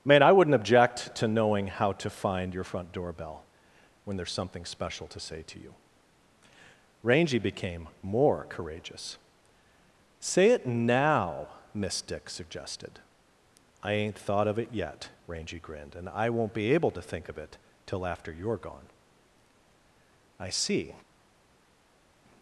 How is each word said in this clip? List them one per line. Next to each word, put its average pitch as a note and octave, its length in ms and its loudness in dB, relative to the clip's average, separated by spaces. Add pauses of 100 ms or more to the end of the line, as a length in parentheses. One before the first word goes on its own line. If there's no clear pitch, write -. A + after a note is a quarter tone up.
"man C#3+ 200 8
I D#3 80 10
wouldn't F3 240 8
object A#2+ 600 4
to A#2 120 0
knowing G#2+ 400 2
how G2 260 0
to - 160 -6
find F#2 440 -4
your F#2 100 -6
front F2+ 300 -10
doorbell F2 540 -10 (580)
when G2+ 120 -6
there's F2 160 -6
something F2+ 340 -8
special E2+ 420 -10
to - 140 -16
say D#2+ 240 -12
to - 160 -18
you." - 160 -20 (1300)
Rangy C3 360 4
became F2+ 500 -4 (140)
more G2+ 440 2
courageous. - 720 -12 (1000)
"Say F#3+ 300 4
it B3 160 2
now," A#2 840 2 (260)
Miss G2 280 -4
Dick - 280 -12
suggested. - 720 -14 (840)
"I G#2 100 0
ain't G#2 240 -2
thought G#2 300 0
of G#2 100 0
it A#2 140 -6
yet," F2 380 -6 (180)
Rangy E2 320 -10
grinned, D2+ 360 -16
"and F2 140 -12
I A2 200 -2
won't A2+ 240 -2
be A2 200 2
able D#3 180 2
to F2 100 -10
think E2 280 -10
of D2+ 80 -14
it D2+ 200 -16 (280)
till F#2 200 -6
after F2 260 -6
you're F#2+ 260 -6
gone." D2+ 300 -16 (1500)
"I F#2 100 -8
see. A#2+ 460 -2 (1500)